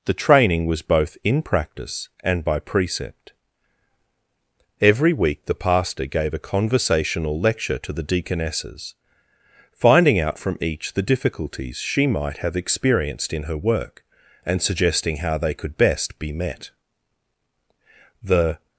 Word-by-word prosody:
The - - +1
training 115 - +5
was 80 -1 -2
both 80 -2 +1
in 135 +9 +2
practice 85 - -4
and 90 -2 0
by 75 0 0
precept. 90 -1 -4 1.5
Every 125 +12 +6
week 75 - -1
the - - -2
pastor 90 -6 0
gave 75 +1 -2
a - - -8
conversational 85 -8 0
lecture 110 +4 0
to - - -9
the 80 - -5
deaconesses, 80 -1 -4 0.8
finding - - +6
out - - -3
from - - -4
each 80 -2 -5
the 100 - -1
difficulties 65 - -3
she 140 0 +1
might 75 - -2
have - - -4
experienced 90 - 0
in 80 -1 -4
her 80 +1 -5
work, 110 +8 -2 0.4
and 90 +1 -1
suggesting 85 -3 +1
how 80 0 -2
they - - -2
could 75 -1 -10
best - - +2
be 75 -1 -7
met. 85 +4 -7 1.5
The 80 -3 +1
85 Hz, 135 wpm, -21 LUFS, 75-100 Hz, 1.5 s, Every